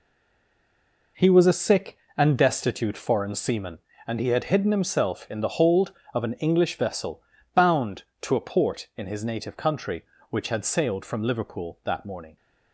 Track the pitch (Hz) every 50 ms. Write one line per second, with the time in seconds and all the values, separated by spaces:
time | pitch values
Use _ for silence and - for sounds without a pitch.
0 | _ _ _ _ _ _ _ _ _ _ _ _ _ _ _ _ _ _ _ _
1 | _ _ _ - 180 190 185 180 175 185 170 - - - 208 185 190 - - _
2 | _ _ _ - 143 151 143 117 139 131 - - - 127 113 - 113 104 101 -
3 | - - 120 101 101 101 104 - - - 120 107 95 90 82 - _ _ _ _
4 | - - 120 113 120 123 120 123 - - 180 202 196 214 208 202 180 - - 147
5 | 117 95 - - - _ 110 107 107 104 - - 165 170 170 185 196 - _ _
6 | _ - - 123 113 113 120 - 156 156 165 170 175 - - - 123 117 - -
7 | - 90 76 _ _ _ _ _ _ _ _ 180 180 175 165 147 123 104 92 -
8 | - _ _ _ - - 139 117 - - - 190 151 101 - - - _ _ -
9 | 104 90 104 104 107 117 113 107 - 107 - - - 156 151 135 - - 87 82
10 | _ _ _ _ _ _ - 110 - - 117 110 101 - - 170 156 123 98 95
11 | - - - 110 107 120 127 113 107 - - 101 87 85 - _ _ 107 90 -
12 | - 101 95 87 82 80 - _ _ _ _ _ _ _